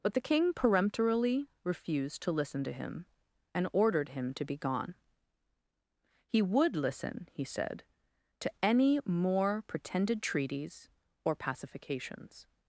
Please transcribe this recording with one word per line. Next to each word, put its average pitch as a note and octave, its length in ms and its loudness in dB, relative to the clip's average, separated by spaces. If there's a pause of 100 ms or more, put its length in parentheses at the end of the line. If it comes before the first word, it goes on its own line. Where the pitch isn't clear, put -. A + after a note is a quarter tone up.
But - 120 0
the B3+ 80 2
king E4 340 2
peremptorily A3+ 920 2 (160)
refused D3+ 580 -2
to F3+ 100 0
listen C#3+ 320 -2
to C3+ 80 -4
him, - 340 -8 (480)
and F3+ 180 0
ordered F3+ 380 2
him C3 240 -4
to C#3+ 120 -4
be C#3+ 100 -4
gone. C3+ 400 -4 (1300)
He A3 160 2
would A#3 340 4
listen, - 560 -2
he C#3 120 -6
said, - 400 -6 (560)
to - 120 -4 (100)
any C4 420 4
more F#3+ 640 2
pretended G3+ 540 -2
treaties C#3+ 680 -4 (340)
or D#3 120 0
pacifications. - 1080 -8 (240)